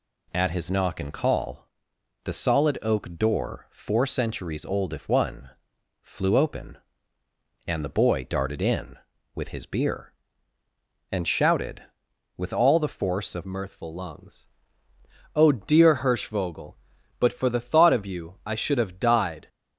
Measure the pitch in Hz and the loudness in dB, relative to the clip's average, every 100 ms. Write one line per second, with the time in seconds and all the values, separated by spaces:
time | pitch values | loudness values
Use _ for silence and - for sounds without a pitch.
0 | _ _ _ 90 90 87 - 95 92 85 | _ _ _ -2 0 -2 -2 0 0 -2
1 | 73 - 127 101 58 - _ _ _ _ | -8 -4 -2 0 -4 -10 _ _ _ _
2 | _ _ - 85 - 123 151 139 113 107 | _ _ -4 0 2 2 2 0 0 -2
3 | 90 85 110 92 58 57 - - - 107 | -2 -2 0 0 -4 -10 -16 -16 -2 0
4 | 135 - 113 110 87 78 - 101 92 76 | 0 0 0 -2 -4 -6 -2 -2 -2 -6
5 | - 127 78 57 65 _ _ _ _ _ | 0 0 0 -6 -18 _ _ _ _ _
6 | - - 95 113 156 - 55 - _ _ | -20 -2 2 4 2 -4 -12 -16 _ _
7 | _ _ _ _ _ _ - 82 71 107 | _ _ _ _ _ _ -4 -4 -2 2
8 | 123 76 65 69 67 71 101 95 - - | 2 2 0 -2 -2 -2 0 -2 -6 -18
9 | _ _ _ - 73 71 - 107 143 - | _ _ _ -8 -6 -8 -6 -2 -2 -4
10 | - _ _ _ _ _ _ _ _ _ | -12 _ _ _ _ _ _ _ _ _
11 | _ 95 85 - 151 170 60 - - _ | _ -2 -2 2 2 2 -2 -8 -20 _
12 | _ _ _ - 90 101 127 160 151 - | _ _ _ -8 -4 2 2 4 0 -2
13 | 95 92 - 90 95 95 98 - 82 82 | -2 -2 -2 -4 -6 -8 -8 -10 -10 -8
14 | 90 76 95 - - _ _ _ _ _ | -10 -12 -18 -20 -20 _ _ _ _ _
15 | - - - 151 156 123 - 156 165 135 | -20 -20 -6 4 4 4 2 6 6 6
16 | 131 120 - 104 90 80 76 - _ _ | 0 0 -2 -4 -4 -6 -14 -16 _ _
17 | _ _ 120 - 127 117 - 156 170 135 | _ _ 0 2 0 0 2 6 6 4
18 | 95 90 82 - 104 110 - 131 101 90 | -2 -8 -8 -12 -8 -6 0 0 0 0
19 | 120 117 92 78 - _ _ | 2 2 2 -6 -16 _ _